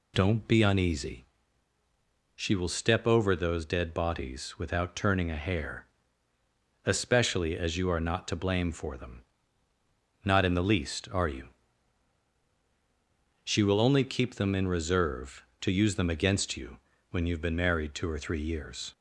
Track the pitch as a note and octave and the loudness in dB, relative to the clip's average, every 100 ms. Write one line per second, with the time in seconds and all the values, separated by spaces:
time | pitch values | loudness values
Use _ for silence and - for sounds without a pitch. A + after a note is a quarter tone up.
0 | _ - F#2+ A2+ - A2+ G#2 G2 F2+ D2+ | _ 2 2 2 2 4 6 4 2 0
1 | - - _ _ _ _ _ _ _ _ | -6 -12 _ _ _ _ _ _ _ _
2 | _ _ _ - - G2 F2 - - A2 | _ _ _ -10 -2 0 0 -2 2 2
3 | A#2 A2+ G#2 F2+ E2+ E2+ D#2+ F2+ E2+ E2 | 4 4 4 0 0 -2 -2 -2 -2 -2
4 | E2+ E2 C2 C2 - - - E2+ F2+ - | -2 -2 -8 -10 -12 -10 -4 -4 -4 -2
5 | G#2 F#2+ E2+ D#2 D#2+ F2 C#2 B1+ - _ | 0 2 0 -4 -4 -4 -4 -10 -16 _
6 | _ _ _ _ _ _ _ _ - G2 | _ _ _ _ _ _ _ _ -2 -2
7 | - A#2+ A#2+ F#2+ E2 E2 E2+ E2+ F#2 E2+ | 2 2 4 0 -2 -2 -2 0 0 0
8 | E2 E2 - E2+ F#2 F2+ F2 D#2+ D2+ C2 | 0 -4 -6 -6 -2 0 -2 -4 -10 -10
9 | B1+ A#1+ _ _ _ _ _ _ _ _ | -14 -18 _ _ _ _ _ _ _ _
10 | _ _ G2 G2 F#2 F2 F#2 G#2 C#2 - | _ _ 2 4 4 2 2 2 0 -10
11 | - F#2 E2+ C2 - _ _ _ _ _ | -6 -2 -2 -4 -14 _ _ _ _ _
12 | _ _ _ _ _ _ _ _ _ _ | _ _ _ _ _ _ _ _ _ _
13 | _ _ _ _ - - G2+ G2+ A#2+ C#3 | _ _ _ _ -2 2 4 6 6 4
14 | C3 - B2 - G2+ F#2+ F#2+ F2 D#2+ F#2 | 2 -2 -4 0 0 2 0 0 2 2
15 | E2 B1+ C2 - _ _ - F#2 G#2+ F#2+ | 2 -4 -12 -16 _ _ -2 2 2 2
16 | F2 E2 F#2+ G2 - - C2 - _ _ | -2 2 2 2 -2 -8 -10 -16 _ _
17 | _ F#2 E2+ E2+ E2+ E2 F2+ E2+ D#2 - | _ -4 -2 -2 -2 0 0 0 -4 -6
18 | F2 D2+ - E2 D2+ D#2+ - - - _ | -6 -6 -4 -4 -4 -6 -8 -14 -14 _